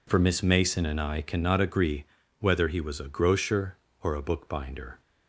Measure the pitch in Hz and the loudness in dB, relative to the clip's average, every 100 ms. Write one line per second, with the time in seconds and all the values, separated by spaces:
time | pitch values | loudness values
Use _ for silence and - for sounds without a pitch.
0 | - 98 92 90 92 92 90 - 80 76 | 2 4 4 2 4 4 4 -2 -2 -2
1 | 76 76 76 87 87 95 95 98 82 73 | -2 -4 -4 -2 0 2 2 0 0 -2
2 | - _ _ _ 101 87 82 90 76 71 | -10 _ _ _ 0 2 2 0 -4 -8
3 | 69 - 87 98 - 104 95 - _ _ | -10 0 2 2 2 -2 -2 -10 _ _
4 | 87 73 69 85 - 78 67 67 65 - | -4 -4 -4 -6 -4 -8 -8 -10 -12 -18
5 | _ _ | _ _